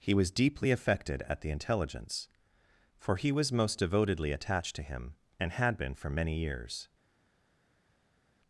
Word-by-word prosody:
He 100 - +3
was 95 -3 +4
deeply 135 +5 +4
affected 125 - +1
at - - -3
the 75 - -4
intelligence, 75 - -2 0.7
for 100 - 0
he 145 +8 +2
was 145 -1 +3
most 110 -2 +3
devotedly 95 -5 +2
attached 70 - -2
to - - -6
him - - -10 0.3
and 85 - 0
had 120 0 +2
been 65 -1 -4
for 75 +2 -8
many 80 +2 -1
years. 70 -7 -5
95 Hz, 150 wpm, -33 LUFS, 75-120 Hz, 0.7 s, was